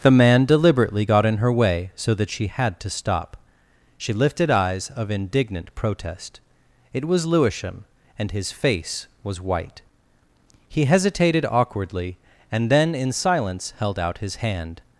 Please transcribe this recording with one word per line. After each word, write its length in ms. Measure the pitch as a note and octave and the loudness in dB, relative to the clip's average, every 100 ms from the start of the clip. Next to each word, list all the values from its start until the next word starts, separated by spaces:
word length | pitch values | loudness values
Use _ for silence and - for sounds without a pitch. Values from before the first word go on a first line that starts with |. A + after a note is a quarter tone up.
The 100 | C#3 | 6
man 340 | B2+ A#2+ B2 | 8 8 6
deliberately 600 | C3 D3+ E3+ C3 A2 G#2 | 6 6 6 4 0 0
got 220 | G#2+ G#2 | 2 4
in 140 | A2 G#2+ | 4 0
her 120 | A#2+ | 0
way 400 | A#2+ G#2+ E2+ F2+ - | 2 2 0 -4 -6
so 180 | - | -2
that 160 | G#2 G#2 | 0 -2
she 160 | - | -4
had 340 | G#2 - A#2+ E2+ | -6 -2 -4 -4
to 80 | G2 | -10
stop. 460 | - - F2 E2 - _ _ _ _ _ _ | -8 -4 -4 -4 -18 _ _ _ _ _ _
She 160 | - | -6
lifted 380 | G#2+ C#3 - E3 | 0 0 0 2
eyes 400 | A2 F#2 F#2+ - B2+ | 2 2 -2 -8 -8
of 140 | G#2 | -4
indignant 640 | G2+ G2 C3+ C3+ F#2 - | -4 -2 -2 -2 -6 -10
protest. 680 | - A2 G2+ E2+ E2 - - _ _ _ _ _ | -6 -4 -4 -8 -12 -16 -20 _ _ _ _ _
It 140 | C3 D#3 | -8 -2
was 200 | F3+ E3 | 0 2
Lewisham 600 | E3 A#2+ - F#2 F#2 - _ _ - | 2 2 0 -10 -12 -20 _ _ -8
and 140 | G#2+ | -4
his 200 | G2+ F#2 | -4 -6
face 560 | - D3 F#2 - - - _ | -2 -2 0 -6 -12 -14 _
was 160 | G2+ F2+ | -8 -8
white. 420 | F#2 E2+ F2 - _ _ _ _ _ _ _ _ _ | -4 -4 -4 -18 _ _ _ _ _ _ _ _ _
He 180 | D#3 C#3 | -2 2
hesitated 600 | F#3 G3 - F3 D#3+ D3 | 4 2 2 2 2 0
awkwardly, 720 | A#2+ A#2+ G#2 F#2+ F#2 F2+ F2+ _ _ _ | 0 0 -4 -6 -6 -8 -10 _ _ _
and 180 | A2 A#2 | -4 2
then 240 | C#3+ D#3+ | 2 2
in 180 | D3 C3 | 0 -4
silence 600 | B2 F#3 F3 G2+ F#2 - - | -2 0 0 -2 -6 -10 -6
held 200 | G#2 F#2+ | -4 -2
out 200 | E2+ - | -4 -4
his 180 | G2+ - | -10 -6
hand. 460 | A2+ F#2 D#2+ E2 _ | -4 -4 -8 -12 _